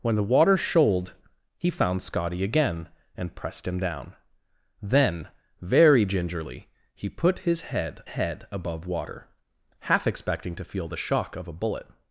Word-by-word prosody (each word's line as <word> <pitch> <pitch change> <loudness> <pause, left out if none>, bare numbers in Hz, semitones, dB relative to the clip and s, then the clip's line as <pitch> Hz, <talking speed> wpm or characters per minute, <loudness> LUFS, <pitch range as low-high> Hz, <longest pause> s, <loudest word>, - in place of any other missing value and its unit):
When 115 -2 +1
the 105 - +1
water 160 - +6
shoaled, 100 - +2 0.4
he 175 - 0
found 90 - 0
Scotty 90 +2 -2
again 95 - 0 0.3
and 90 -2 -7
pressed - - -6
him 90 0 -2
down; 90 -3 -5 0.7
then, 100 - +2 0.3
very 130 - +7
gingerly, 85 -8 -4 0.3
he 100 - -6
put 180 - +1
his 170 -3 0
head 80 - -5
head - - -4
above 85 -3 -6
water, 90 -3 -6 0.5
half - - +2
expecting 85 -1 -2
to 95 - -8
feel 90 -1 -6
the 85 - -7
shock - - -2
of 90 0 -9
a - - -8
bullet. 105 +7 -4
90 Hz, 155 wpm, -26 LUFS, 85-120 Hz, 0.7 s, very